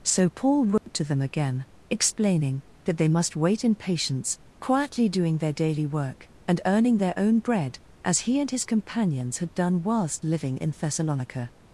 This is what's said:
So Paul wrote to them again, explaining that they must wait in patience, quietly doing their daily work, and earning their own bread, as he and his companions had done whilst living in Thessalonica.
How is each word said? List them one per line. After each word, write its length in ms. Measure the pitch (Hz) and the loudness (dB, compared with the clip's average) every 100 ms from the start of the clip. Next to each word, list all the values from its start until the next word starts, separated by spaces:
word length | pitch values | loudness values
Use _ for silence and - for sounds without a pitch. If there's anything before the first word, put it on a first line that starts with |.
So 260 | - - 180 | -2 2 2
Paul 360 | - 269 285 | 2 2 4
wrote 280 | 220 208 - | 2 0 -2
to 80 | - | -6
them 180 | 151 139 | -2 0
again, 440 | 135 156 139 127 131 - - | 0 -2 -2 -4 -8 -18 -6
explaining 720 | 220 - - 208 175 139 135 - - | -2 -2 0 2 2 0 -2 -8 -6
that 120 | - 165 | -4 2
they 100 | 160 | 4
must 280 | 165 170 | 4 0
wait 280 | 151 165 220 | 0 0 2
in 120 | 240 | 2
patience, 640 | 208 - 165 - 131 - - - - | 0 0 -2 -2 -4 -4 -8 -12 -10
quietly 500 | - 262 285 - 226 | 0 0 0 0 2
doing 280 | 185 170 160 | 2 0 2
their 160 | 156 | -2
daily 340 | 147 160 151 | 0 0 0
work, 440 | 151 151 135 - - - - | -2 -2 -4 -8 -20 -10 -2
and 140 | 175 | 0
earning 340 | 185 208 240 220 | 2 4 4 2
their 160 | 185 185 | 2 0
own 220 | 202 226 | 2 2
bread, 400 | 240 220 131 - - - | 2 -2 -2 -8 -20 -6
as 180 | - 175 | -2 0
he 180 | - 269 | 0 0
and 100 | 285 | 0
his 140 | 254 | -4
companions 760 | - 220 - 226 196 135 123 - | 0 -2 0 -2 0 0 -4 -6
had 140 | 170 | -6
done 280 | - 180 180 | -2 0 0
whilst 440 | 180 226 160 - | 0 -2 -2 -4
living 340 | 156 160 135 131 | -2 -2 -2 -4
in 180 | 160 - | -4 -4
Thessalonica. 720 | 156 - 156 143 123 131 120 - - | -4 -2 -2 -2 -4 -8 -10 -12 -20